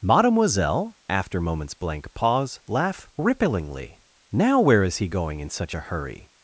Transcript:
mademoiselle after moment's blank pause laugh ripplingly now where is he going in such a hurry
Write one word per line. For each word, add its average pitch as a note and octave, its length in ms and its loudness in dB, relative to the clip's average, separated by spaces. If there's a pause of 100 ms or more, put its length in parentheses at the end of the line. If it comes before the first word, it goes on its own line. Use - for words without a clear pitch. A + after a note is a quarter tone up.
mademoiselle F3 920 4 (120)
after F#2+ 320 -2
moment's D#2+ 360 -4
blank D#2 400 -8
pause B2 520 0
laugh D#3+ 400 -2 (120)
ripplingly F#2+ 800 -2 (300)
now B3 300 2
where A#2 240 6
is F2 120 -2
he F#2+ 120 -2
going D#2+ 320 -4
in D2 100 -10
such - 260 -8
a E2+ 60 -6
hurry C#2+ 520 -10 (120)